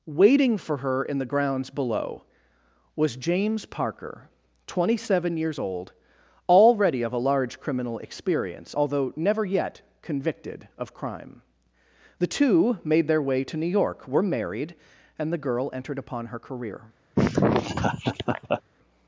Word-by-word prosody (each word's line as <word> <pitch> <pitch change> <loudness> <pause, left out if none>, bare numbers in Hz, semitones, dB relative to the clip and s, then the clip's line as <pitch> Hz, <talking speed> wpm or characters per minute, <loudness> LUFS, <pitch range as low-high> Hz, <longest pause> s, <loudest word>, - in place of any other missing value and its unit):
Waiting 215 - +6
for 155 -5 -4
her 135 0 -1
in 140 -1 -3
the 135 - -3
grounds 135 -1 -1
below 125 -6 -3 0.7
was 155 -5 +1
James 195 - 0
Parker, - - -7 0.4
twenty 185 +7 +1
seven 180 -6 0
years 160 -2 -2
old, 95 -3 -5 0.6
already 195 - +7
of 115 - -2
a 125 - -1
large 135 0 0
criminal 125 -5 -3
experience, - - -4
although 145 -2 +1
never 210 +7 +1
yet 195 0 -2 0.2
convicted 150 0 -5
of - - -8
crime. - - -10 0.8
The 175 - +1
two 285 - +4
made 155 0 +3
their 155 -1 +3
way 135 -1 +1
to 145 - -9
New 160 +1 -2
York, 195 -2 0
were 135 +6 +2
married, 175 -4 -3 0.4
and 155 +1 -3
the 170 - 0
girl 130 -2 -2
entered 130 +2 -7
upon 120 -3 -7
her 120 0 -10
career. 120 -5 -9
150 Hz, 135 wpm, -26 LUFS, 130-180 Hz, 0.8 s, already